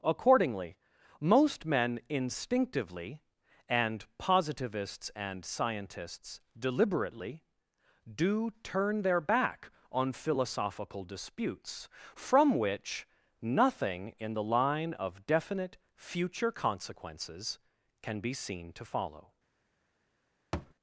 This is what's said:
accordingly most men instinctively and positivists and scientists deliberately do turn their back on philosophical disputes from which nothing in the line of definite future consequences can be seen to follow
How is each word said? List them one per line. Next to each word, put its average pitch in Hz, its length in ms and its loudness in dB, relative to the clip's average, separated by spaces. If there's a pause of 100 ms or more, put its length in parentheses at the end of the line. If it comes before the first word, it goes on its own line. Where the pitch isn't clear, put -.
accordingly 151 720 4 (420)
most 233 460 6
men 120 340 2 (100)
instinctively 127 1120 -2 (480)
and 113 360 2 (120)
positivists 131 1000 0
and 98 300 -6
scientists - 960 -6 (160)
deliberately 127 840 -2 (720)
do 208 380 0 (120)
turn 202 400 0
their 180 180 4
back 196 500 0 (200)
on 131 220 2
philosophical 107 920 -2
disputes - 800 -8 (280)
from 269 420 6
which 101 500 -2 (340)
nothing 113 760 0
in 110 160 -6
the 107 100 -2
line 139 520 2
of 95 320 -6
definite 180 520 0 (180)
future 180 560 -2
consequences 92 1080 -6 (440)
can 107 180 -4
be 120 120 -4
seen 85 400 -8
to - 120 -14
follow 90 520 -6 (1500)